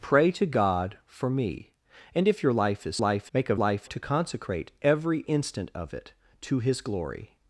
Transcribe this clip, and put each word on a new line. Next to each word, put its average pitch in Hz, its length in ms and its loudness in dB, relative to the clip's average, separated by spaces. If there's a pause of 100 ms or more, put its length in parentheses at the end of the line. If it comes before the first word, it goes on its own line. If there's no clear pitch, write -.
Pray 156 300 4
to 202 140 0
God 98 600 0
for - 240 -6
me, 123 440 -4 (400)
and 185 140 2
if 202 160 0
your 135 80 4
life 104 340 0
is - 120 -4
life, 104 380 0
make 131 160 0
a 110 60 4
life 104 340 0
to - 160 -10
consecrate - 720 -4 (100)
every 156 400 2
instant 143 520 -2
of 82 200 -8
it - 200 -12 (280)
to 135 180 0
his 127 200 0
glory. 92 580 -6 (120)